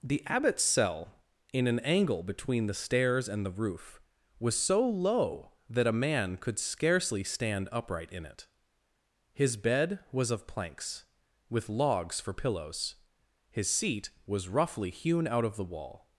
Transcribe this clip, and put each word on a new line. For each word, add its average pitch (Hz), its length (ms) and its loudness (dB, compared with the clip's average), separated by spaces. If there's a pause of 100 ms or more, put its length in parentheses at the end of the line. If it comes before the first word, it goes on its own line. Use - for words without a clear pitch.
The 143 220 0
abbot's 269 380 2
cell, 90 500 2 (400)
in 127 140 4
an 120 140 4
angle 143 420 2
between 110 420 0
the 104 80 -2
stairs 127 560 0
and 104 160 -2
the 98 60 -2
roof, 95 500 -4 (380)
was 117 180 2
so 220 300 4
low 185 640 0 (180)
that 117 160 2
a 113 60 4
man 113 460 0
could - 200 -4
scarcely 160 680 0
stand 101 480 -2
upright 87 400 -6
in 87 140 -10
it; - 240 -18 (840)
his 127 240 2
bed 143 520 2
was 127 200 0
of 110 160 -2
planks, - 600 -8 (440)
with 113 180 0
logs 107 500 0
for - 140 -6
pillows, 87 640 -4 (540)
his 104 200 -2
seat 127 400 -2 (160)
was 95 220 -2
roughly 110 420 0
hewn 165 380 0
out 117 160 2
of 104 120 -2
the 101 80 -4
wall. 80 440 -10 (100)